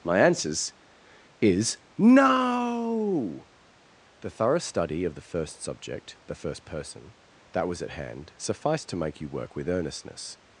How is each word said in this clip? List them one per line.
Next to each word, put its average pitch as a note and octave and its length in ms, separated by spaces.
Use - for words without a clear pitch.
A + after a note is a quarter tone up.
My F2 160
answers B2 540
is G#2 380
No! A#3 1500
The G#2 80
thorough B2+ 300
study E2+ 440
of D#2+ 120
the C#2+ 60
first - 420
subject, - 540
the E2 80
first - 300
person, D2+ 480
that F2 140
was F2 140
at - 100
hand, C2+ 460
sufficed - 520
to - 60
make D#2+ 240
you D#2 80
work C2+ 280
with D2 140
earnestness. - 680